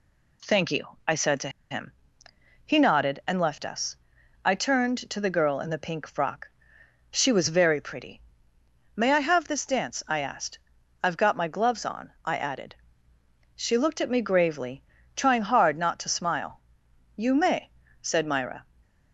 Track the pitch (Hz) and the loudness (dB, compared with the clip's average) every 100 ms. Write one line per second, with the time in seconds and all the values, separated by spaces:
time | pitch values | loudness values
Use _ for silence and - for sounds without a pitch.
0 | _ _ _ _ - 208 170 147 - - | _ _ _ _ 0 2 2 -4 -6 -8
1 | - 160 156 139 143 - _ 127 - _ | -4 0 0 -2 -4 -12 _ -10 -10 _
2 | _ _ - _ _ _ - 302 262 151 | _ _ -20 _ _ _ 0 4 4 4
3 | 139 139 - 185 165 - - - - - | 2 -4 -4 0 0 -2 -10 -8 -8 -10
4 | _ _ _ _ - 196 - 262 247 247 | _ _ _ _ 0 0 2 2 2 -2
5 | - 208 202 175 151 139 160 156 - 160 | -6 -4 0 2 2 0 -4 -6 -6 -8
6 | - - 139 - - _ _ - - _ | -8 -4 -4 -4 -20 _ _ -20 -20 _
7 | _ - 269 208 156 165 170 151 - 135 | _ 0 2 2 2 4 4 2 -4 -12
8 | - 120 - _ _ _ _ _ _ - | -14 -20 -20 _ _ _ _ _ _ -2
9 | 240 294 277 349 294 294 - 254 135 - | 2 2 4 2 2 -6 -2 -4 -2 -10
10 | - 156 139 - - - _ _ _ _ | -4 -4 -4 -8 -12 -14 _ _ _ _
11 | 180 165 208 175 170 175 233 233 - - | -2 2 2 2 -4 0 0 0 -8 -10
12 | 69 _ - - 147 135 - - _ _ | -16 _ -6 -4 -4 -6 -12 -20 _ _
13 | _ _ _ _ _ - - 233 311 - | _ _ _ _ _ -10 -2 2 2 0
14 | 311 247 214 185 170 143 123 135 _ _ | -2 0 4 4 4 0 -8 -8 _ _
15 | _ - 269 240 202 240 170 147 175 - | _ 0 2 2 4 4 4 4 -2 -2
16 | 165 - 175 147 85 - _ _ _ _ | -6 -4 -2 -2 -4 -12 _ _ _ _
17 | _ - 233 269 349 208 - _ _ _ | _ -4 0 2 2 0 -4 _ _ _
18 | - 165 156 139 127 - - _ _ _ | -2 -2 0 -2 -2 -10 -16 _ _ _
19 | _ | _